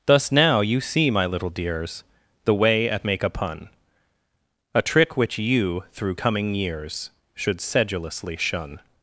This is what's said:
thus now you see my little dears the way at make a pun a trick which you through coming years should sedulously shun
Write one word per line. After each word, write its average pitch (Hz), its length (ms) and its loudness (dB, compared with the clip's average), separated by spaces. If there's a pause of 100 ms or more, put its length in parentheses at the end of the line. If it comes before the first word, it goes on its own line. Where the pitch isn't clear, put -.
thus 143 260 4
now 143 300 6
you 113 200 0
see 160 280 0
my 98 160 2
little 90 240 -4
dears 85 540 -6 (420)
the 107 100 6
way 110 340 4
at 104 160 -4
make 101 180 0
a 98 60 0
pun 87 400 -6 (1040)
a 117 80 4
trick - 340 2
which 120 220 0
you 107 460 0 (100)
through 95 220 -2
coming 104 420 -2
years 82 560 -6 (240)
should 92 260 -2
sedulously 90 760 -4
shun 76 440 -6 (220)